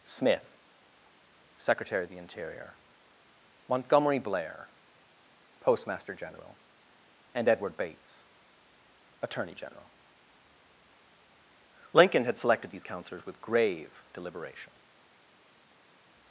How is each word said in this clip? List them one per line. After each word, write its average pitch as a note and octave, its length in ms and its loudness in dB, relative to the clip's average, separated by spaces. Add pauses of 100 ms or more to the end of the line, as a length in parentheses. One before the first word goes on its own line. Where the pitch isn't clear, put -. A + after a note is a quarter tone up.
Smith, - 520 0 (1000)
Secretary A2 460 -2
of F2 60 -8
the F#2 80 -14
Interior; - 600 -12 (920)
Montgomery C#3+ 480 4
Blair, F#2+ 520 -4 (880)
Postmaster G2+ 560 0
General; E2 420 -16 (760)
and A#2 120 2
Edward G2 300 2
Bates, - 480 -10 (960)
Attorney G#2 320 -6
General. - 360 -16 (2000)
Lincoln D#3+ 320 8
had A#2+ 120 0
selected A2+ 340 2
these F#2 140 -14
counselors F2+ 440 -10
with F#2 140 -14
grave G#2 720 0
deliberation. E2 580 -12 (1600)